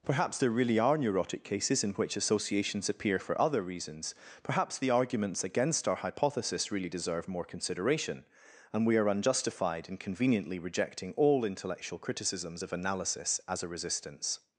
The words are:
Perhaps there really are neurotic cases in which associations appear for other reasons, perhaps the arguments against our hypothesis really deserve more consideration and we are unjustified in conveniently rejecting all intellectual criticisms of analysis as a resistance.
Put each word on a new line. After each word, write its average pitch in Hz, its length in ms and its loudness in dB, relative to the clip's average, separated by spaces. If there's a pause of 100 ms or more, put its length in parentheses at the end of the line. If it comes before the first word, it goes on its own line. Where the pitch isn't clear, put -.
Perhaps 147 360 0
there 131 100 6
really 117 300 4
are 131 180 6
neurotic 101 460 2
cases 104 400 0
in 101 100 0
which - 240 0
associations 101 720 0
appear 101 300 0
for - 200 -2
other 139 220 2
reasons, 85 540 -8 (260)
perhaps - 380 -2
the 135 100 0
arguments 120 540 2
against 120 440 0
our 92 100 2
hypothesis 110 760 -2
really 95 180 -2
deserve 85 380 -4
more 90 180 -4
consideration 90 800 -4 (480)
and 113 140 2
we 113 100 6
are 107 120 4
unjustified 98 760 0
in 95 100 -8
conveniently 98 600 0
rejecting 90 600 -4
all 143 280 6
intellectual 92 540 -6
criticisms 87 640 -6
of 92 100 -6
analysis 90 760 -2
as 90 140 -4
a 90 60 -4
resistance. 82 720 -6 (180)